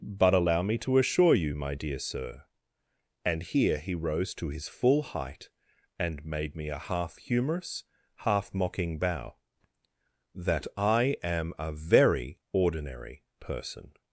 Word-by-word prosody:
But 95 -2 +3
allow 85 -2 +4
me 110 +4 +1
to 130 0 +2
assure 165 +7 +6
you, 75 -5 0
my 70 -1 -4
dear 70 -1 -5
sir," - - -6 0.8
and 80 -2 0
here 80 - +2
he 90 +4 -5
rose 85 +2 -2
to 85 - -5
his 75 +2 -6
full 140 +4 +3
height, 70 - -8 0.5
and 80 -4 -3
made 75 -1 -4
me 75 -1 -6
a 75 -2 -5
half 85 0 -4
humorous, 140 +9 -2 0.3
half 100 -1 0
mocking 90 -4 -2
bow, 80 -9 -3 1.0
"that 85 -4 -1
I 115 +7 +3
am 85 -1 -2
a 80 0 -4
very 75 -3 +4
ordinary 80 -9 -2 0.2
person." - - -8
85 Hz, 140 wpm, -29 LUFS, 75-95 Hz, 1.0 s, assure